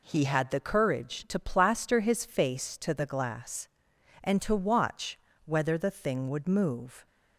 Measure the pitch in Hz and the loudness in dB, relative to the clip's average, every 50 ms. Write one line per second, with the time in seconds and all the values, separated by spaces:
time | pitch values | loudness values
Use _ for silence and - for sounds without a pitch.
0 | _ - - 156 143 131 147 131 131 127 - 139 _ - - 208 220 208 143 120 | _ -2 0 0 2 2 2 0 0 0 -4 -4 _ 0 2 2 2 2 0 -2
1 | 120 127 - - - - - 180 - - - 190 180 202 233 - - - 247 233 | -6 -10 -12 -14 -10 -6 -8 -6 -6 0 4 4 4 4 4 -2 0 0 2 2
2 | 202 226 240 - - - - - 160 131 127 131 - - - - - - 156 135 | 2 2 0 0 -4 -4 0 0 2 2 0 -4 -8 -10 -10 -8 -4 -4 -2 -2
3 | 147 - 139 135 131 120 110 113 120 - - - - _ _ _ _ _ _ _ | -4 -4 -2 -2 -2 -2 -4 -8 -12 -10 -10 -12 -12 _ _ _ _ _ _ _
4 | _ _ - - - 190 196 196 - - 214 202 185 208 233 233 156 - - - | _ _ -20 -8 0 0 0 2 2 2 0 2 2 2 2 2 2 0 -4 -8
5 | - - - _ _ _ _ _ _ - 156 156 151 156 160 165 185 196 - - | -10 -12 -12 _ _ _ _ _ _ 0 0 0 2 2 0 0 0 -2 -4 -4
6 | - 143 127 127 131 131 139 151 139 185 190 202 202 151 120 120 120 123 - - | -6 -4 -2 -2 -2 -2 -4 -2 0 2 2 4 4 2 0 -4 -8 -14 -18 -20
7 | - _ _ _ _ _ _ | -20 _ _ _ _ _ _